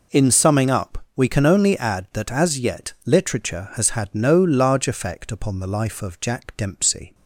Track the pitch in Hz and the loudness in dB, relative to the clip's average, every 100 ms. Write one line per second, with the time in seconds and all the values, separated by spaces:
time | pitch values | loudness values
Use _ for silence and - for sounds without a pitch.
0 | _ 147 135 - 160 143 131 123 - - | _ 4 4 6 4 4 2 0 -2 -10
1 | - - 127 151 143 196 202 98 117 95 | -10 -2 2 4 4 4 4 0 -2 -4
2 | 95 107 107 127 175 139 120 80 - - | -6 -8 -4 0 0 0 -2 -4 -12 -10
3 | - 165 185 123 - 85 101 - 110 117 | 0 0 2 -6 -6 -10 -8 -4 -2 -2
4 | 101 107 123 170 185 131 131 135 - - | -4 -2 4 4 4 2 2 2 -2 -4
5 | 92 82 - 107 - 95 95 104 110 - | -8 -10 -12 -8 -6 -6 -4 -4 -4 -6
6 | 101 - - 120 - - 101 - - - | -10 -8 -6 -6 -10 -8 -8 -2 -4 -4
7 | - _ | -12 _